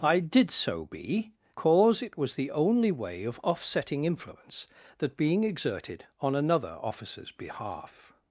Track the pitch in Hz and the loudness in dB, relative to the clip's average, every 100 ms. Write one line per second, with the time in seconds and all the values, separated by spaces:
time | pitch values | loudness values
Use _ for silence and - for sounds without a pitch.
0 | 151 180 160 254 - - - 85 78 - | 4 2 4 4 4 0 -2 -4 -6 -10
1 | - 208 220 _ _ - 160 170 220 226 | -2 -2 -2 _ _ 0 4 8 6 4
2 | 233 - 135 - 135 151 170 240 226 143 | -4 -4 -4 -2 -4 2 2 4 2 0
3 | 95 87 107 120 - 170 - 165 - 143 | -4 -4 -6 -2 -2 -2 -2 -4 -2 -2
4 | 160 165 - - - - - - - _ | -2 -2 -6 -16 -16 -16 -16 -20 -20 _
5 | 143 - 151 185 220 175 135 92 - 85 | -6 0 2 2 0 0 -2 -4 -8 -12
6 | - _ 139 139 151 170 92 80 113 - | -14 _ -2 0 2 2 0 -6 -6 -6
7 | 110 - - - 80 - 107 80 - - | -10 -12 -14 -12 -12 -8 -8 -8 -12 -20
8 | - _ _ | -20 _ _